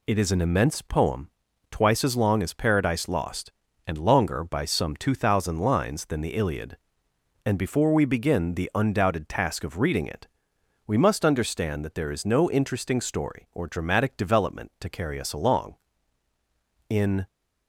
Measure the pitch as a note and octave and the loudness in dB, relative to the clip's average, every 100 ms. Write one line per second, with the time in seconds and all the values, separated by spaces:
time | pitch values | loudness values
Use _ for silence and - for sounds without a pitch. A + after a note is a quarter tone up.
0 | - G#2+ F#2 F#2+ E2+ F2+ B2+ - - E3 | 0 0 2 2 2 4 2 0 -4 2
1 | F2+ B1+ - _ _ _ _ - G#2+ A2+ | 2 0 -10 _ _ _ _ 0 2 4
2 | C#3+ A#2+ G#2+ G#2+ E2+ - A#2+ G2+ F#2 E2 | 0 2 2 2 -2 -2 2 2 2 -4
3 | - F2 - - - _ _ _ - D#2 | -4 -4 -4 -10 -14 _ _ _ -10 -2
4 | F2 C3+ F2+ C2 E2 D2 D2 - E2 D2 | 4 4 4 -4 -4 -4 -2 -2 -2 -2
5 | - C3 A2+ G2+ F2 D#2+ G#2+ A#2 A#1+ - | -4 0 2 2 0 -2 0 0 -2 -8
6 | - D#2 D#2+ G#2 F#2+ C2 A1 - _ _ | -6 -6 -4 -2 -2 -4 -10 -16 _ _
7 | _ _ _ _ - F#2+ F#2+ C#3+ D#3 D#3 | _ _ _ _ -4 -2 0 2 4 4
8 | C#3+ B2+ C3 A#2+ E2+ F2 F#2 G2+ G#2+ G2+ | 4 2 2 2 0 -2 -2 0 0 2
9 | F#2+ E2 D2+ - E2+ - - F2+ D3+ A#2 | 2 0 -6 -4 -4 -4 -8 -2 0 0
10 | B1 G1+ - _ _ _ _ _ - G#2+ | -4 -10 -20 _ _ _ _ _ -2 4
11 | F#3 G#3 D#3+ B2+ G#2+ - E2 D2 D#2 - | 4 4 2 2 0 -2 -4 -4 -6 -6
12 | D2+ D2 G#2 B2 F3 C3+ C3+ B2+ - B2+ | -6 -4 0 2 2 0 0 -4 -2 -4
13 | - - C#2+ - _ - F2 F2+ E2 G2+ | -2 -6 -6 -10 _ -10 -8 -6 0 2
14 | C3 - F#2 A2 F2+ - - _ F#2 - | 2 -2 2 2 2 -6 -16 _ -12 -6
15 | E2 C#2 C2+ D2 G#2 G2 G#1 - _ _ | -6 -6 -8 -2 2 2 -2 -18 _ _
16 | _ _ _ _ _ _ _ _ _ G#2+ | _ _ _ _ _ _ _ _ _ 2
17 | G2+ G2 F#2 _ _ _ | 2 0 -2 _ _ _